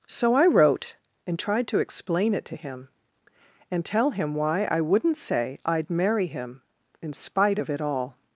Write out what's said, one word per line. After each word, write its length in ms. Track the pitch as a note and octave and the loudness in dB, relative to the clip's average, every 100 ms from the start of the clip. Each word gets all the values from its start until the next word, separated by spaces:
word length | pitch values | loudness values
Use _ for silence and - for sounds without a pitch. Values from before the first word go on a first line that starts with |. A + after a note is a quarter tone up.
| - | -14
So 260 | - A#3+ | -2 2
I 120 | B3+ | 4
wrote 500 | F4 A3+ D3+ C3 - - _ _ | 6 8 6 4 -6 -20 _ _
and 120 | - E3+ | -6 -4
tried 300 | - G#3+ A#3+ | -2 -2 0
to 100 | G3+ | -2
explain 540 | C#3 - - E3+ A3 | -2 -6 -2 0 2
it 120 | G3 | 0
to 100 | - | -4
him, 340 | E3 D3 B2+ C3 _ _ _ _ _ _ _ _ | -12 -10 -12 -14 _ _ _ _ _ _ _ _
and 160 | F3 | -4
tell 260 | E3 G#3 C#4 | -2 0 0
him 240 | G3 D3+ | 0 -2
why 300 | D3+ D3+ E3+ | 0 0 0
I 160 | G#3 E3 | 0 0
wouldn't 360 | D#3 G3+ E4 D4+ | 2 2 2 -2
say 420 | - C3+ A#2+ C#3+ | -2 -2 -2 -4
I'd 240 | - E3 D#3 | -2 -2 -2
marry 380 | E3+ F#3+ A3+ F3+ | 0 0 0 -2
him 340 | C#3 B2 C3 _ _ _ _ | -6 -10 -12 _ _ _ _
in 120 | D#3+ | -10
spite 460 | D3 - - G#3 G3 | -8 -4 0 2 0
of 100 | C#3 | -2
it 120 | C#3+ | -2
all." 360 | D3+ C3+ B2+ _ _ | -2 -2 -4 _ _